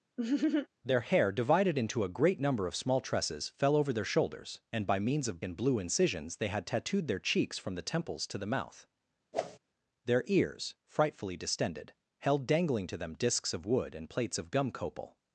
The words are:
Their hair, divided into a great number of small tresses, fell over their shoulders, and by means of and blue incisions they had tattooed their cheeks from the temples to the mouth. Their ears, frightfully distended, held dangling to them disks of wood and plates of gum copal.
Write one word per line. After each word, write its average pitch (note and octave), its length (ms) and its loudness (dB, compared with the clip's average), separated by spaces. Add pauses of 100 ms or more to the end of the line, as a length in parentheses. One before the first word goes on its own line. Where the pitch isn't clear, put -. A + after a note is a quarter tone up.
(840)
Their B2 180 4
hair, C3+ 280 4
divided C#3+ 480 4
into A2+ 240 0
a F#2+ 60 0
great C3+ 320 2
number C3 260 0
of E2+ 80 -4
small C3 260 0
tresses, E2+ 500 -4
fell C#3+ 260 2
over C#3+ 160 2
their G#2+ 120 0
shoulders, - 560 -2 (120)
and A2 120 -2
by G2 140 2
means B2 300 0
of F2 160 -6
and F#2 120 -6
blue B2 220 2
incisions F2 600 -2
they G#2+ 100 -2
had G2 180 -4
tattooed D#3+ 400 -2
their G2 140 0
cheeks - 360 0
from F#2+ 200 -8
the F2 100 -8
temples F2+ 400 -4
to - 120 -8
the G2 100 -6
mouth. G#2+ 400 -6 (1160)
Their A#2+ 220 2
ears, B2 480 0 (100)
frightfully G#2+ 520 0
distended, - 560 -4 (260)
held C#3 260 2
dangling D3 400 2
to E2+ 140 -6
them D#2+ 160 -6
disks - 360 0
of F2 140 -6
wood G2+ 300 0
and D#2+ 160 -10
plates A#2 260 -2
of F2 140 -8
gum C3+ 200 2
copal. - 460 -8 (180)